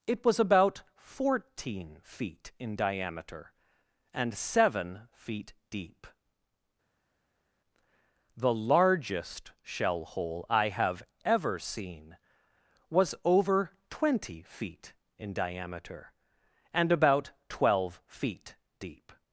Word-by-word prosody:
It 240 +2 -2
was 230 -1 +5
about 195 -3 +6
fourteen 135 - -4
feet - - -10
in 110 -4 -8
diameter, 95 -5 -4 0.6
and 120 -2 -2
seven 110 - +1
feet 110 -2 -10 0.2
deep. 95 -6 -10 2.3
The 120 0 +2
largest 120 - +2
shell 85 -3 -2
hole 85 +1 -6
I 105 -1 +4
have 95 - -1 0.2
ever - - +2
seen 85 -2 -9 0.7
was 180 0 +4
over 195 +1 +4 0.2
twenty 225 - -1
feet - - -11 0.2
in 100 -2 -9
diameter 90 -1 -7 0.6
and 170 0 +3
about 145 -4 +5 0.2
twelve 90 -2 +1
feet - - -7 0.2
deep. - - -14
110 Hz, 95 wpm, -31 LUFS, -, 2.3 s, about